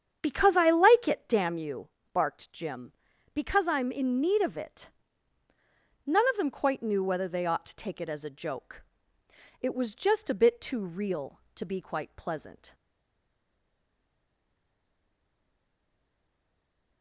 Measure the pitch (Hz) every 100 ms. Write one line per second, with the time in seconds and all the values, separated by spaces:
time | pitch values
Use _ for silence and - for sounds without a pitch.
0 | _ _ 294 - 403 349 330 330 381 480
1 | 311 - - 220 170 170 156 123 90 _
2 | _ 180 147 - - - 160 123 120 _
3 | _ _ _ - - 403 339 294 254 277
4 | 262 247 320 415 392 - 107 - - _
5 | _ _ _ _ _ _ _ _ _ _
6 | - 349 494 415 294 - 277 269 226 202
7 | 190 180 185 180 175 165 - - 226 -
8 | 165 151 147 139 165 131 _ - - _
9 | _ _ _ - - _ 254 254 240 -
10 | 392 415 - 202 233 233 - 240 190 170
11 | 202 170 135 - _ - 165 190 - 160
12 | 143 - - 156 101 - - _ _ _
13 | _ _ _ _ _ _ _ _ _ _
14 | _ _ _ _ _ _ _ _ _ _
15 | _ _ _ _ _ _ _ _ _ _
16 | _ _ _ _ _ _ _ _ _ _